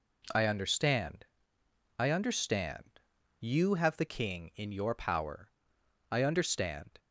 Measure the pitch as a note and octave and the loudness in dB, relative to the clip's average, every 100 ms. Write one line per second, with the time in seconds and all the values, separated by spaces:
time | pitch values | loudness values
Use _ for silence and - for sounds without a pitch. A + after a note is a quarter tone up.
0 | _ _ - A2 A2 G#2 F#2+ - D3 C3 | _ _ -4 0 2 0 -2 0 2 2
1 | E2 - - _ _ _ _ _ _ - | -2 -10 -20 _ _ _ _ _ _ -2
2 | B2+ E3+ B3 A3 - G#2 E2 - - - | 0 0 0 -2 0 -2 -2 -8 -16 -20
3 | _ _ _ _ A2+ C#3+ F#3+ F#3 E3 - | _ _ _ _ 0 4 4 4 2 2
4 | D#3+ - G#2+ F2+ E2 - G#2 G2 G#2 A#2 | -4 -2 -4 -4 -10 -8 -6 -2 -2 0
5 | - E2 D#2 C#2+ G2 _ _ _ _ _ | 0 0 -2 -8 -16 _ _ _ _ _
6 | _ A2+ C#3 E3 E3 - F2+ D2 - - | _ 2 2 2 0 0 -2 -4 -12 -20
7 | _ | _